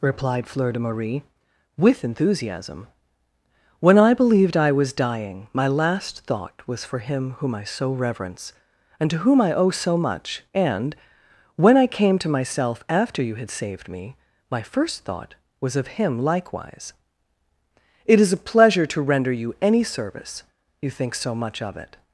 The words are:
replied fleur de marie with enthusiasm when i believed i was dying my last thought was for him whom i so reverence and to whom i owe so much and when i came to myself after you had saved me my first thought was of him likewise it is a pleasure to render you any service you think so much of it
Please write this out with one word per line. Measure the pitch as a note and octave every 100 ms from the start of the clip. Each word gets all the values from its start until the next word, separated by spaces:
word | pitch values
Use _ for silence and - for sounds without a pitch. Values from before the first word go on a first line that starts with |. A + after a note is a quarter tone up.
replied | C#3 C3 C3+ B2 A#2+
fleur | C3+ B2+
de | A#2+
marie | A#2 A2+ A2 C#3 _ _ _ _ _ -
with | G3+ C4
enthusiasm | B2 A2 E3+ F#3 A2+ F2 - D2 A2+ _ _ _ _ _ _ _ _ _
when | E3+ G3+
i | A3
believed | B3 A#3+ G#3+ F#3+ E3
i | D3+
was | C#3 C#3
dying | - B2 A2+ G#2 F#2+ A2
my | - C3+
last | C#3+ D#3+ F#3+ - -
thought | - A2+ F2 - -
was | A#2+
for | - B2+
him | A2 C#3 C3
whom | B2 C#3
i | G#2+
so | G#2 - C3
reverence | C3 B2 A#2 F#2 F2 - _ _ _ _ _
and | D#3
to | D#3+
whom | G3+ C#4
i | G3
owe | D#3 F#3
so | - F3+ E3+
much | D3+ F2+ - - _
and | F#3+ E3+ G2 C3 - _ _ _ _ _
when | - F#3+ C4+
i |
came | B3+ - G3+ F#3+
to | D#3+
myself | C#3 B2+ - B2 A2+ -
after | E3 A3+ -
you | A#2+
had | A2 A2+
saved | - G#2+ F#2 -
me | F2+ G2 - _ _ _
my | A#2+
first | G#2+ C4 E4 -
thought | - F2 - - _ _
was | C3 C3+
of | B2+ -
him | G3+ A#2
likewise | C#3 F3+ F3+ F2+ - - - _ _ _ _ _ _ _ _ _ _ _ -
it | A3
is | G3+
a | F#3 -
pleasure | A3+ A3 F#3 D3+
to | D#3+
render | C#3+ C#3 B2+
you | A#2+ A#2 -
any | G3+ A#3
service | A3 - G#2 - - - _ _ _ _
you | C#3
think | - B2
so | - C3 A#2
much | A2+ -
of | G#2+ F2+
it | D2 - _